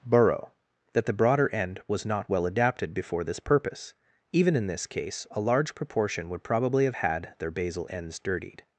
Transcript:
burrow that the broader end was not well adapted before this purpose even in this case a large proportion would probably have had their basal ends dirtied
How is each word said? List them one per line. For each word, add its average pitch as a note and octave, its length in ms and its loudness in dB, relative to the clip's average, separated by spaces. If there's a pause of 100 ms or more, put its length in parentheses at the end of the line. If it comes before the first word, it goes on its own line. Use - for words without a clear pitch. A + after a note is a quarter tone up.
burrow A#2 460 6 (420)
that A#2 120 2
the A2+ 80 0
broader B2 360 4
end F#2 380 -4
was G#2 180 -2
not G#2 240 -2
well F#2 160 2
adapted G2 480 0
before F2 300 -4
this E2+ 160 -6
purpose - 540 -2 (380)
even F3 240 4
in A2 120 2
this E2+ 200 -6
case - 440 -8
a - 80 -4
large B2 360 0
proportion G#2 540 -2
would F2 140 -6
probably B2+ 420 2
have C3 100 -2
had E2 440 -2
their E2 140 -4
basal F2 380 -4
ends E2+ 300 -8
dirtied - 440 -6 (160)